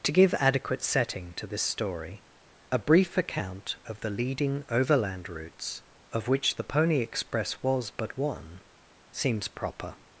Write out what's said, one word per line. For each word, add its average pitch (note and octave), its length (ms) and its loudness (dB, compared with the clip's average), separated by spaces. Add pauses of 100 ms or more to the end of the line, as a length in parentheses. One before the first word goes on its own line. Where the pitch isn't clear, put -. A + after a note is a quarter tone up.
To - 80 2
give F3+ 240 6
adequate C3+ 460 2
setting F2+ 540 -2
to - 100 -8
this G2+ 160 -6
story, F#2 600 -4 (480)
a B2 80 2
brief F3 400 6
account F#2+ 560 -6 (100)
of G#2+ 140 -8
the A2 100 -4
leading C3+ 580 -2
overland A#2 640 0
routes, - 540 -10 (280)
of A2 160 -4
which C3+ 280 2
the - 80 -6
Pony D#3 380 2
Express - 600 -4
was C3 300 0
but - 260 2
one, F2+ 440 -4 (500)
seems A2 360 2
proper. - 480 -6 (240)